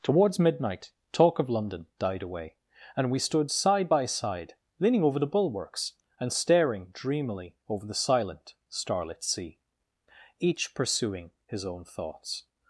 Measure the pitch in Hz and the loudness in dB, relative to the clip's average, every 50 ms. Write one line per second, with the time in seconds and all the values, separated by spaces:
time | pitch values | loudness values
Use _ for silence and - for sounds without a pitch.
0 | - - 135 170 202 208 185 - 170 165 160 - 135 107 92 - - - _ _ | 2 4 4 6 6 4 4 4 4 4 4 2 -4 -4 -4 -6 -10 -20 _ _
1 | _ _ - - 160 170 165 - 147 123 120 110 107 101 95 85 82 _ _ _ | _ _ 4 6 6 6 6 2 -2 0 0 -2 -2 -2 -6 -8 -10 _ _ _
2 | 101 95 95 92 95 87 90 85 80 80 _ _ _ _ _ - - - - - | -4 -2 -2 -4 -6 -6 -6 -8 -8 -10 _ _ _ _ _ -20 -20 -8 -4 -2
3 | 131 123 127 131 - - - 156 151 139 - - - 190 202 202 190 165 165 147 | 0 0 0 0 -2 0 2 0 0 0 -2 2 4 4 4 4 2 0 0 -2
4 | 131 120 - - - 104 95 87 85 - - _ _ _ _ _ 170 226 254 220 | -2 -2 -4 -4 -4 -4 -4 -6 -8 -12 -16 _ _ _ _ _ 2 2 4 4
5 | 160 147 131 147 143 143 - 208 202 160 110 98 82 - - - - - _ _ | 4 4 4 2 -2 0 0 0 0 0 -2 -6 -8 -8 -8 -8 -8 -8 _ _
6 | _ _ _ _ 123 127 - - - - 170 175 165 135 110 95 92 90 92 - | _ _ _ _ -6 -4 -4 -4 2 4 6 6 6 4 0 -4 -8 -12 -14 -8
7 | - 127 143 151 143 120 101 95 90 87 _ _ _ - 110 101 101 104 101 - | -4 -2 -2 -2 -2 -4 -6 -6 -8 -12 _ _ _ -6 -6 -6 -4 -6 -4 -4
8 | - - 131 123 107 92 80 - _ - _ _ _ _ - - - - 107 90 | 2 2 2 2 2 -2 -8 -12 _ -20 _ _ _ _ -10 -10 -4 -2 -2 -2
9 | 85 82 82 _ - - - 110 90 80 - _ _ _ _ _ _ _ _ _ | -2 -6 -8 _ -6 -6 -4 -4 -6 -10 -12 _ _ _ _ _ _ _ _ _
10 | _ _ _ - - _ _ _ 175 175 165 - - - _ - 131 - - - | _ _ _ -20 -20 _ _ _ 0 0 0 0 -6 -8 _ -4 -2 -2 0 -2
11 | 123 107 95 90 85 87 _ _ _ _ 117 101 95 95 87 87 87 - - - | -2 -2 -4 -6 -10 -14 _ _ _ _ -8 -6 -6 -6 -8 -8 -12 -12 -10 -8
12 | 87 80 - - _ - - - _ _ _ _ _ | -8 -8 -8 -12 _ -10 -10 -10 _ _ _ _ _